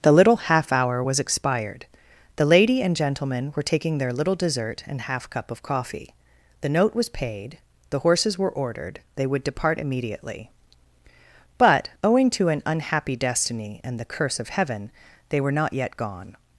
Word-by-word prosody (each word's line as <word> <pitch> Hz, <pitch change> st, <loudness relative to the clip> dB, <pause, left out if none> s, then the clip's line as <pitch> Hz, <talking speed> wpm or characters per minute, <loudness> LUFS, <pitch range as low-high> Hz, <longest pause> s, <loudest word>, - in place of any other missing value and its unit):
The 150 Hz, -, +8 dB
little 190 Hz, +10 st, +9 dB
half 160 Hz, -7 st, +2 dB
hour 125 Hz, -1 st, +2 dB
was 135 Hz, +2 st, +1 dB
expired, 125 Hz, -7 st, -2 dB, 0.5 s
the 150 Hz, -, +3 dB
lady 215 Hz, -, +7 dB
and 175 Hz, -3 st, 0 dB
gentleman 140 Hz, -2 st, -3 dB
were 145 Hz, -, -3 dB
taking 160 Hz, -1 st, -1 dB
their 125 Hz, -2 st, -2 dB
little 185 Hz, +8 st, 0 dB
dessert 135 Hz, -11 st, -3 dB
and 135 Hz, -3 st, -7 dB
half 130 Hz, -3 st, -6 dB
cup -, -, -8 dB
of -, -, -9 dB
coffee, -, -, -6 dB, 0.5 s
the -, -, -3 dB
note 190 Hz, +9 st, +3 dB
was 240 Hz, -1 st, 0 dB
paid, 110 Hz, -7 st, -9 dB, 0.3 s
the 140 Hz, -, -2 dB
horses 175 Hz, +5 st, +3 dB
were 190 Hz, -, 0 dB
ordered, 130 Hz, -5 st, -7 dB
they 135 Hz, -, -2 dB
would 135 Hz, 0 st, -2 dB
depart 160 Hz, 0 st, -1 dB
immediately; 125 Hz, -6 st, -7 dB, 1.1 s
but, -, -, +6 dB
owing 250 Hz, +5 st, +5 dB
to 195 Hz, -6 st, +1 dB
an 155 Hz, -3 st, 0 dB
unhappy 155 Hz, -4 st, -2 dB
destiny 115 Hz, -4 st, -2 dB
and 125 Hz, -2 st, -8 dB
the 115 Hz, -, -8 dB
curse 140 Hz, -4 st, -3 dB
of 115 Hz, -, -7 dB
Heaven, 120 Hz, -, -3 dB, 0.4 s
they 145 Hz, -2 st, +1 dB
were 140 Hz, 0 st, 0 dB
not 155 Hz, 0 st, 0 dB
yet 130 Hz, -1 st, -4 dB
gone. 100 Hz, -6 st, -9 dB
140 Hz, 175 wpm, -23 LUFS, 125-165 Hz, 1.1 s, little